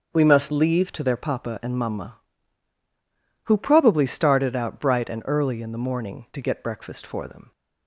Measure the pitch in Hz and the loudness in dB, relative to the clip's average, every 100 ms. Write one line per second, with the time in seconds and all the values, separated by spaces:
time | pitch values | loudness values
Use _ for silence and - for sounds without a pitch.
0 | _ 160 151 143 - 147 160 165 185 - | _ 4 6 6 4 0 2 2 -2 -2
1 | 131 120 - 127 120 110 127 123 117 107 | -2 -2 -4 -6 -6 -6 -4 -2 -2 -4
2 | 90 - _ _ _ _ _ _ _ _ | -8 -16 _ _ _ _ _ _ _ _
3 | _ _ _ _ - 208 - 302 277 156 | _ _ _ _ 0 0 4 6 6 4
4 | 135 - 156 135 131 123 117 - 143 123 | 0 2 2 4 0 -2 -4 -2 0 0
5 | 120 113 - 147 139 117 113 113 127 123 | -2 -6 -2 -2 -2 -4 -6 -6 -4 -4
6 | 110 98 117 - 123 - 117 110 - - | -6 -10 -12 -6 -4 -4 -6 -8 -10 -12
7 | - 98 69 - - _ _ _ | -8 -8 -8 -14 -20 _ _ _